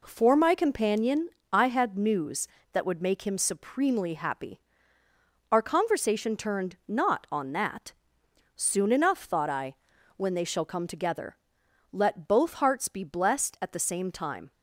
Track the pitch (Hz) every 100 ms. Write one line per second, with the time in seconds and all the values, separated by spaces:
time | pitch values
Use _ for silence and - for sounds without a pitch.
0 | - - 233 285 330 370 320 - 220 208
1 | 233 294 339 _ _ 190 247 247 247 190
2 | 208 208 147 139 - _ _ 185 185 170
3 | 185 196 208 196 - 165 - - 277 233
4 | 175 156 160 - 135 - _ _ _ _
5 | _ _ _ _ _ 220 - 320 440 -
6 | - 214 226 214 214 202 185 - - 220
7 | 370 - - 147 135 160 202 - - _
8 | _ _ _ _ _ - - 190 202 262
9 | 339 - - 170 151 139 135 - _ _
10 | _ - 190 175 170 185 160 180 175 165
11 | 175 160 - _ _ _ _ _ _ 185
12 | 202 - 151 214 330 - 269 269 - 190
13 | 160 175 190 277 - - 185 - - 175
14 | 185 - 156 104 85 _